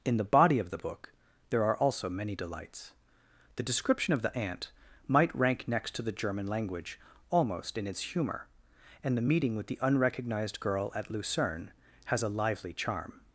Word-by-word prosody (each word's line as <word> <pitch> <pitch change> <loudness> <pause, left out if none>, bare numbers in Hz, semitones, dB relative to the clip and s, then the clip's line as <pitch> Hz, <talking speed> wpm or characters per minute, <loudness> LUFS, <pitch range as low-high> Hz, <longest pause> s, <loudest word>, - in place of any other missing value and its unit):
In 125 -3 +2
the 110 - +1
body 145 - +8
of 95 -7 -3
the - - -6
book - - -9 0.4
there 115 -3 +3
are 110 - +3
also 130 -9 +1
many 100 +3 -4
delights. 85 -4 -9 0.6
The - - -4
description 185 - +3
of 130 - +1
the - - -2
ant 100 -6 -4 0.4
might 145 +5 +5
rank 130 -1 +2
next 115 -2 -2
to - - -3
the 110 -3 -3
German 100 -2 -3
language 100 -6 -4 0.3
almost - - +1
in 105 - -3
its 95 -2 -5
humor, - - -2 0.6
and 125 -3 +1
the 120 +4 +1
meeting 140 -7 +3
with 105 - -5
the - - -6
unrecognized 130 -5 +1
girl 100 -1 -1
at 105 - -5
Lucerne 110 -2 -2 0.3
has 120 - +1
a 110 - 0
lively 105 -4 -2
charm. - - -5
110 Hz, 180 wpm, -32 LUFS, 100-125 Hz, 0.6 s, body